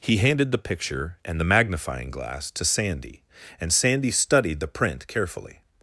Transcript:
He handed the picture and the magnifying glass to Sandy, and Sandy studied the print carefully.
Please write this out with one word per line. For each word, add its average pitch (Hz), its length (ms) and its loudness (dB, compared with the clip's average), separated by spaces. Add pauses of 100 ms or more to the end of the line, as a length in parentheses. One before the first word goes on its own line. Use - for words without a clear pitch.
He 113 160 2
handed 139 340 4
the 123 60 2
picture 82 640 -6
and 82 160 -4
the 82 60 2
magnifying 85 640 2
glass 65 440 -10
to - 100 -6
Sandy, 78 640 -2 (340)
and 82 140 -2
Sandy 131 400 2
studied 90 480 2
the 80 80 -4
print 85 400 -4
carefully. - 500 -6 (240)